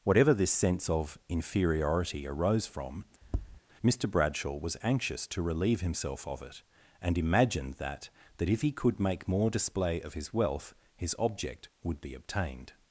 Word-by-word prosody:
Whatever 135 +10 +8
this 95 -7 +3
sense 90 -1 +3
of 80 -1 -1
inferiority 80 -3 +1
arose 90 +10 +1
from, - - -9 0.8
Mister 120 +2 +4
Bradshaw 75 -6 +1
was 80 +3 -3
anxious 125 +2 +1
to - - -3
relieve 90 +6 +1
himself 90 -3 -3
of - - -7
it, - - -14 0.4
and 85 -1 0
imagined 85 - +3
that - - -7 0.3
that 85 +2 -1
if 110 - +3
he 150 -2 +1
could 120 -5 +1
make 95 -1 -1
more 105 +4 +3
display 90 -5 0
of - - -11
his 75 -4 -7
wealth - - 0 0.2
his 85 -2 -1
object 110 -3 -3 0.2
would 85 -4 -4
be 70 -2 -10
obtained. 65 0 -6
90 Hz, 160 wpm, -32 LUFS, 80-105 Hz, 0.8 s, Whatever